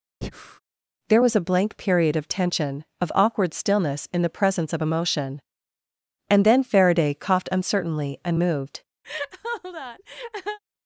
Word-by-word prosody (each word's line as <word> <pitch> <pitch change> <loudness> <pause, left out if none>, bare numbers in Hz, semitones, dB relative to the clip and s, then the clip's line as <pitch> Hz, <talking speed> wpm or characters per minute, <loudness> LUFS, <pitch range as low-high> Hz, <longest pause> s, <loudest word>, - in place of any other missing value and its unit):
There 225 +2 +6
was 245 -1 +4
a 215 - +4
blank 185 +4 0
period 170 -5 +1
of 155 0 -3
tension, 155 -6 -2 0.2
of 180 -3 -2
awkward 195 -4 +2
stillness 170 -9 -1
in 175 -1 0
the 170 - +1
presence 180 -4 -1
of 165 - -2
emotion, 155 -3 -1 0.9
and 200 0 +5
then 235 +5 +6
Faraday 180 - +3
coughed 185 +5 -1
uncertainly 165 -7 -2
and 170 -1 0
moved. 155 -6 -2
175 Hz, 120 wpm, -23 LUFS, 155-195 Hz, 0.9 s, There